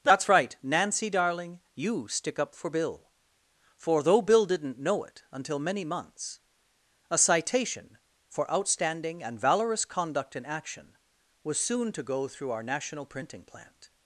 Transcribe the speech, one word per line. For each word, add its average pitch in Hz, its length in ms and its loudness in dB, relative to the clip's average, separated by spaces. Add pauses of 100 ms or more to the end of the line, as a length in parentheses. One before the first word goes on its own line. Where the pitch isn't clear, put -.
That's 190 240 6
right, 170 360 6
Nancy 196 480 0
darling, 175 500 -2 (140)
you 151 320 -4
stick - 320 -4
up 147 160 -4
for 170 160 -8
Bill; 160 400 -4 (680)
for, 160 240 2
though 185 220 6
Bill 214 240 6
didn't 147 320 -2
know 170 240 -2
it - 280 -18
until 135 280 -6
many 180 260 -4
months, - 540 -10 (720)
a 165 80 2
citation 170 800 0 (280)
"for - 220 -4
outstanding 165 720 -2
and 117 180 -8
valorous 208 460 2
conduct 151 500 -4
in 127 80 -8
action" - 540 -12 (460)
was 151 160 -2
soon 240 320 -2
to 160 100 -8
go 135 260 -4
through 135 220 -8
our 113 140 -4
National 143 420 -6
Printing 156 380 -12
Plant! - 480 -20 (140)